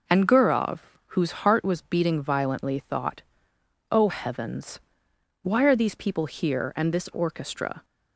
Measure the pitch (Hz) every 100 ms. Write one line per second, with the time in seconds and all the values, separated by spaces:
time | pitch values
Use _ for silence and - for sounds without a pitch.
0 | _ 185 190 254 202 123 - - _ _
1 | _ - 170 - 202 220 190 175 _ 175
2 | 170 160 139 139 135 135 139 135 _ 135
3 | 135 - _ _ _ _ _ _ _ 220
4 | 214 - 127 123 117 - - - _ _
5 | _ _ _ _ 185 226 285 247 220 -
6 | 202 175 156 - 160 131 135 - 160 170
7 | - - 170 - 151 - - - _ _
8 | _